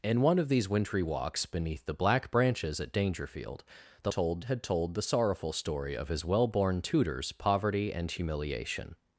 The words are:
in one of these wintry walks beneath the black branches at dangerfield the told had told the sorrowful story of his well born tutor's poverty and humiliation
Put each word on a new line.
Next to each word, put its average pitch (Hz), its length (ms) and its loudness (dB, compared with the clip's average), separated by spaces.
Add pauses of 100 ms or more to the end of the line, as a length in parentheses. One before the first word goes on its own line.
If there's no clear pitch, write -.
in 113 180 4
one 170 180 6
of 151 100 0
these 123 180 4
wintry 101 360 2
walks 73 420 -2
beneath 82 400 -4
the - 80 -4
black 101 380 2
branches 120 480 2
at 73 120 -6
dangerfield 90 720 -4 (400)
the 101 100 0
told 85 340 0
had 120 180 -2
told 85 320 0
the 101 80 -2
sorrowful 101 500 0
story 71 420 -4
of 62 140 -4
his 80 160 -2
well 107 240 4
born 95 320 2
tutor's 82 540 0
poverty 101 580 0
and 85 180 -4
humiliation 73 840 -4 (240)